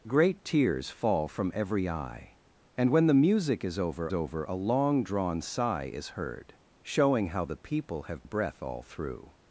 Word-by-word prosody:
Great 170 - +4
tears 130 - +2
fall 75 - 0
from 90 +3 -3
every 105 -2 -1
eye, 70 -8 -8 0.4
and 125 0 +4
when 160 +4 +6
the 155 - +6
music 150 - +5
is 95 0 -4
over 85 -3 -2
over 80 -3 -3
a 90 - -5
long 130 +8 +2
drawn 95 -5 -2
sigh 110 - -2
is 65 -2 -8
heard, - - -8 0.3
showing 135 - +3
how 90 0 -3
the - - -7
people 150 0 -5
have - - -10
breath - - -4
all - - -7
through. - - -10
100 Hz, 170 wpm, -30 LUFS, 85-140 Hz, 0.4 s, when